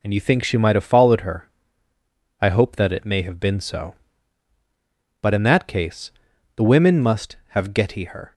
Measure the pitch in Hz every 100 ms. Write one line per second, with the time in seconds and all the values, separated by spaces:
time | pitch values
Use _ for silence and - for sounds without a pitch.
0 | 104 101 - 127 - 120 110 101 - 123
1 | 123 113 92 82 _ _ _ _ _ _
2 | _ _ _ _ 101 95 123 - 98 87
3 | 104 98 90 87 98 98 - - 170 -
4 | _ _ _ _ _ _ _ _ _ _
5 | _ _ 104 104 107 180 - 95 80 -
6 | - _ _ _ _ - 113 143 180 170
7 | 120 110 - - _ 104 95 101 104 -
8 | 87 - -